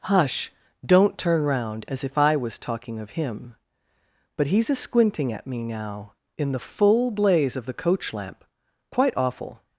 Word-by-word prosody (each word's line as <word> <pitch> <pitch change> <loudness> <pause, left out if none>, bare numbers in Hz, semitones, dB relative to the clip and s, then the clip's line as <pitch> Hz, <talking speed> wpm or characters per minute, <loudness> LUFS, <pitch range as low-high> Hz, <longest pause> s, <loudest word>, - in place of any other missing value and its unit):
Hush! 185 -9 +2 0.3
Don't 190 +2 +6
turn 170 -3 +1
round 115 -7 -2
as 135 0 -6
if 135 +2 -6
I 150 +1 +5
was 120 -6 -4
talking 115 -1 -6
of 105 -2 -10
him, 120 -6 -6 0.8
but 145 - 0
he's 215 +8 +2
a 285 - +2
squinting 220 - +2
at 110 - -10
me 125 -3 -6
now 105 -3 -8 0.2
in 145 -3 -1
the 130 - -5
full 230 +4 +3
blaze 175 - +2
of 125 - -7
the 130 - -6
coach 180 +6 -1
lamp, - - -9 0.4
quite 265 0 +2
awful! 130 -1 -3
140 Hz, 170 wpm, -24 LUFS, 120-190 Hz, 0.8 s, Don't